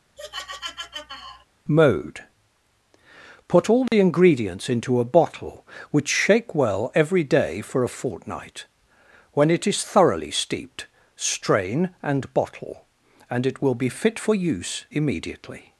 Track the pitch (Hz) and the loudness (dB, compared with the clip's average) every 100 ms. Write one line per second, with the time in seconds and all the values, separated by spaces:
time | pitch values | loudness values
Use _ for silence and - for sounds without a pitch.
0 | _ - 587 381 - - 330 320 330 302 | _ -20 -16 -14 -14 -12 -12 -12 -14 -14
1 | 302 269 - - _ _ - 151 151 82 | -14 -18 -18 -20 _ _ 0 4 6 4
2 | - - - _ _ _ _ _ _ _ | -4 -16 -20 _ _ _ _ _ _ _
3 | _ - - - - 175 - 240 254 214 | _ -20 -20 -20 2 2 4 2 4 4
4 | 190 151 185 131 101 92 - 120 120 123 | 4 6 4 4 -2 -6 -4 -2 0 -2
5 | 120 165 147 - - - _ - - 147 | 4 4 4 -4 -14 -14 _ -20 -2 -2
6 | - - - 220 233 156 120 95 123 165 | 0 -2 2 2 2 0 0 0 0 0
7 | 151 185 143 151 85 90 - 131 123 - | 2 0 2 2 0 -4 -4 -2 -2 -2
8 | 135 82 - 78 - - - _ _ _ | -8 -8 -10 -12 -12 -20 -20 _ _ _
9 | _ - _ - 151 170 208 - - 208 | _ -20 _ 2 2 2 0 -2 2 4
10 | 160 85 76 - - - 113 - - _ | 4 4 -4 -6 -4 -8 -8 -16 -18 _
11 | _ _ - - - 120 92 127 180 _ | _ _ -8 -6 0 0 2 -2 -2 _
12 | 147 139 - - - - - - _ _ | -4 -4 -2 -4 -4 -10 -16 -16 _ _
13 | _ _ - 123 131 131 139 120 127 - | _ _ -8 -4 -4 -2 -2 0 -4 -2
14 | 220 220 - 214 175 95 - - - 151 | -2 -2 -2 0 -2 -4 -6 -12 -8 -4
15 | 151 85 80 - - - - | -2 -4 -8 -14 -16 -18 -20